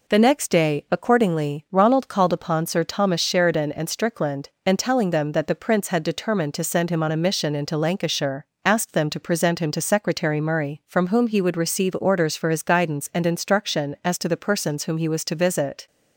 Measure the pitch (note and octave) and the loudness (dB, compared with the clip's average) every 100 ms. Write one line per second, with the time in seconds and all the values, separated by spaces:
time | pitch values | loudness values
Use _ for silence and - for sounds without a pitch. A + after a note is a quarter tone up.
0 | _ G#3 A#3 D4 - F3 D#3 D3 _ F3+ | _ 6 6 4 2 2 2 0 _ -4
1 | - A#3+ G3+ D#3+ D3 D3 _ F#3 G#3+ C4 | 2 4 4 2 -2 -4 _ 4 4 4
2 | - - F3+ F3 - D#3+ E3 F3 E3 - | 0 0 0 0 -2 -2 0 -2 -2 0
3 | G3+ E3 - F#3 F3 D#3+ D3+ - D#3+ - | 0 0 0 2 2 2 -2 -4 -6 -2
4 | A3+ - D3+ C#3 - _ - F#3+ A#3 C4 | -4 -2 -4 -4 -10 _ 0 0 2 0
5 | F#3+ E3 D3 D#3 D3+ E3 - A3 - E3+ | 2 0 0 -2 -2 -4 0 0 2 -2
6 | D#3+ D#3+ - G#3 D3 D#3 E3 F3 E3+ E3 | -2 -4 -2 -2 -2 -4 -2 0 0 0
7 | D#3 D#3+ F3 G3 D#3 D3 D3 D3+ D#3 F#3+ | 0 0 0 0 -2 -2 -4 -2 -2 -2
8 | D3+ - C#3+ C3+ - _ F#3+ A3+ - F3 | -4 -2 -4 -4 -12 _ 0 0 0 -2
9 | D3+ D3 - E3+ F3 E3+ D#3+ D#3+ - G#3 | -2 -4 -4 0 2 0 -2 -4 0 0
10 | - - D#3+ D3+ D#3 D#3+ C#3+ D#3 _ - | 0 -2 -2 0 0 -2 -4 -8 _ -2
11 | F3+ A#3 A#3+ G#3+ F3+ E3+ E3 - F#3 - | 2 2 2 2 0 0 -2 0 -2 0
12 | F#3 F#3+ D#3 - E3 D#3+ - F3 F3 D3 | 0 2 0 0 -2 -2 2 0 2 -4
13 | - F3 E3+ E3+ - G3+ - D#3+ C#3+ C#3+ | -4 -2 0 -2 0 0 0 -4 -4 -4
14 | F3+ F3 E3+ E3 - G3+ E3 D3 - D#3+ | -4 -4 -2 -4 -2 -2 -2 -4 -4 -2
15 | D#3+ D#3 - D#3+ F3+ F3+ C#3 - - _ | -2 -2 -4 -2 0 0 -4 -6 -20 _
16 | _ | _